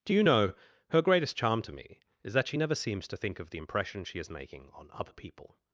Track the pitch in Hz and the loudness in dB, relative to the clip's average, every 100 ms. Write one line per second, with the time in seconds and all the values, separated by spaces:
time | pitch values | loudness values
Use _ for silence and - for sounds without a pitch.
0 | - 202 202 120 101 - - _ _ 160 | 2 4 8 6 4 0 -20 _ _ 2
1 | 165 180 147 - 117 113 107 71 - - | 4 2 2 0 0 0 -2 -12 -16 -20
2 | _ _ - 123 - 151 156 147 - 98 | _ _ -2 -2 0 -2 -2 -2 -2 -4
3 | - 98 104 90 87 82 78 104 95 101 | -6 -6 -6 -6 -10 -10 -4 -2 -2 -6
4 | 87 - - 78 67 69 67 71 73 - | -8 -8 -8 -10 -12 -16 -18 -20 -20 -10
5 | - - - - - _ _ | -10 -10 -16 -16 -20 _ _